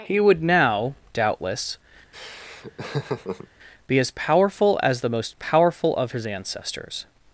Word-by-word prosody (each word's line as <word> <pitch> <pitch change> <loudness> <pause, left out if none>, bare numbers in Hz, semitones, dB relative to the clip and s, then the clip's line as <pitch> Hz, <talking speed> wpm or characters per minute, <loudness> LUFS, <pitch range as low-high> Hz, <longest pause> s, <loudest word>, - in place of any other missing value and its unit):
He 205 -1 0
would 200 -5 +5
now, 165 -6 +3 0.2
doubtless, - - -2 2.1
be 130 - +2
as 130 -1 0
powerful 195 +5 +3
as 125 -2 +1
the 125 - -2
most 115 -1 -5
powerful 165 0 +2
of 125 -2 -2
his 115 -3 -7
ancestors. 95 -3 -7
155 Hz, 115 wpm, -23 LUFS, 125-180 Hz, 2.1 s, would